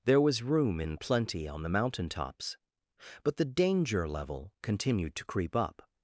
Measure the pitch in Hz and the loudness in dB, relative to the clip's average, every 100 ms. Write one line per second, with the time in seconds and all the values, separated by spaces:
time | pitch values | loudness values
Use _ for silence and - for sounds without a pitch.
0 | - 139 147 117 120 156 131 80 78 76 | 6 6 6 2 0 2 4 2 -2 -4
1 | - 123 113 90 76 76 82 98 120 - | 0 0 0 -4 -6 -6 0 0 0 -2
2 | 85 - 65 - - - _ _ _ _ | -6 -4 -6 -6 -12 -12 _ _ _ _
3 | - - 147 - 147 131 185 190 147 101 | -20 -4 -4 0 -2 2 2 2 2 0
4 | 80 76 71 69 67 _ - 104 135 110 | -2 -4 -6 -8 -10 _ -4 -2 0 0
5 | 80 - - - 85 120 101 - _ _ | -2 -6 -6 -4 -2 -2 -2 -6 _ _